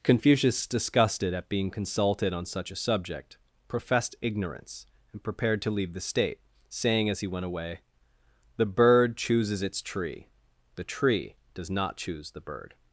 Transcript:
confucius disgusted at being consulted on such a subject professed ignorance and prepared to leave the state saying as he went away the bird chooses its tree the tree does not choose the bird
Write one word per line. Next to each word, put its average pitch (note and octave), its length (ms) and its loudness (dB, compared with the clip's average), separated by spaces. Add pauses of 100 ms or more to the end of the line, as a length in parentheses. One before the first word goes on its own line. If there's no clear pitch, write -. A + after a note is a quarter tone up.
confucius C3+ 600 4
disgusted A2 680 0
at F2+ 140 -6
being G2 220 -2
consulted G2+ 640 0
on F2 120 -6
such - 260 -8
a G2 40 -12
subject F2+ 640 -4 (300)
professed - 540 -2
ignorance G#2 680 -6 (260)
and G#2+ 80 -14
prepared A2 400 -2
to A2 100 -2
leave F#2+ 220 -2
the F#2 80 -8
state - 380 -2 (300)
saying A2+ 400 0
as G2+ 120 -2
he G#2 60 -4
went F2+ 180 -4
away E2+ 360 -6 (760)
the A#2 80 4
bird A#2+ 520 6
chooses G#2+ 440 0
its G2 200 -4
tree - 480 -8 (480)
the F2+ 80 -8
tree G#2 500 0 (180)
does E2+ 160 -10
not F#2+ 280 -2
choose D#2 340 -8
the F2+ 100 -14
bird A#1+ 340 -12 (180)